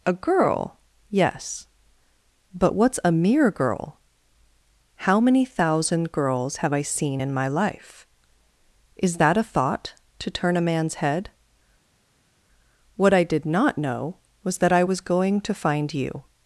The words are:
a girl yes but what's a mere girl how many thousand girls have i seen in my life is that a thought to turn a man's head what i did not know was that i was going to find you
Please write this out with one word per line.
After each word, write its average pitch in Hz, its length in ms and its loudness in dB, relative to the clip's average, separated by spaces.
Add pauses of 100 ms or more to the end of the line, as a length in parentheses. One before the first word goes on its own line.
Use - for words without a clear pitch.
a 180 80 2
girl 311 640 0 (300)
yes - 580 -2 (840)
but 180 200 0
what's 233 320 0
a 175 60 4
mere 202 400 4
girl - 480 -4 (960)
how 190 240 0
many 254 260 4
thousand 165 680 0
girls 131 460 -2
have 147 160 -2
i 143 80 0
seen 143 400 -4
in 135 140 -4
my 135 160 -2
life - 580 -6 (920)
is 175 200 -2
that 170 200 4
a 226 60 2
thought - 520 -2 (260)
to 190 100 -8
turn 175 260 -2
a 170 60 0
man's 160 320 -2
head 151 360 -4 (1700)
what 196 180 4
i 180 100 4
did 156 220 -2
not 175 340 0
know 135 400 -4 (260)
was 190 140 -6
that 180 140 4
i 180 120 4
was 185 180 -2
going 190 400 0
to 202 140 -6
find 147 380 -2
you 135 320 -6 (200)